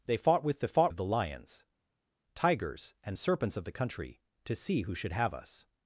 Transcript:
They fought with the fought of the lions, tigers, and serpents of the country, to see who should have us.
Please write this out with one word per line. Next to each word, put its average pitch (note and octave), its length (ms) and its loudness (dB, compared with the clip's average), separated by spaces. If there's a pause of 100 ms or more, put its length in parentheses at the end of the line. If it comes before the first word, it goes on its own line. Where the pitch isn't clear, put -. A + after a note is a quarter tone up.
They A#2+ 120 2
fought D#3+ 260 4
with D3 160 -2
the A#2+ 80 0
fought E3 260 4
of E2+ 100 -2
the F#2+ 80 0
lions, F2+ 600 -2 (680)
tigers, G2 600 0 (100)
and G2 140 -4
serpents D#3+ 400 0
of F#2 80 -6
the - 80 -8
country, F2+ 480 -6 (240)
to A#2 120 -2
see D#3+ 260 0
who F2+ 120 -4
should F2 180 -4
have A2 220 0
us. - 320 -12 (200)